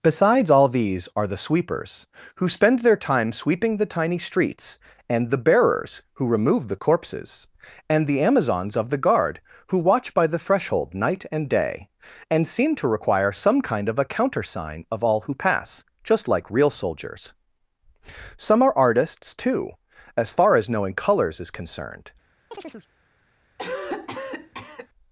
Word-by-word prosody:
Besides 200 - +4
all 140 -1 +8
these 105 -8 -2
are 105 0 -1
the 100 0 -6
sweepers, 160 - -3 0.3
who 185 - 0
spend 215 +9 +4
their 235 -3 +5
time 125 -9 0
sweeping 190 - -1
the 210 - +1
tiny 170 -2 -2
streets, - - -2 0.3
and 120 0 -1
the 140 - +1
bearers, 125 - +2
who 135 - -4
remove 115 -2 +1
the - - -6
corpses, - - -2 0.4
and 155 0 +2
the 140 -2 0
amazons 120 - +1
of 115 0 -2
the 145 - -1
guard, - - +1 0.3
who 185 - 0
watch 195 +8 +1
by - - +4
the 170 +1 -2
threshold 195 - -1
night 180 - -2
and 155 -1 -4
day, - - -2 0.4
and 160 0 +2
seem 255 - +1
to - - -2
require 100 -2 +1
some 100 - +3
kind 105 - -4
of 115 +2 -2
a 140 - +2
countersign 90 - -4
of 115 +1 -6
all 110 -2 +2
who 135 +6 -7
pass, 190 +6 -1 0.2
just 220 -2 +1
like - - -1
real 140 +7 +3
soldiers. - - -7 1.0
Some 220 +4 +4
are 270 - +4
artists, 125 -3 +1
too, - - -2 0.5
as - - 0
far - - +5
as 110 - +2
knowing 100 -5 -3
colours 205 0 0
is - - -7
concerned. - - -11
145 Hz, 150 wpm, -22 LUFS, -, 1.0 s, all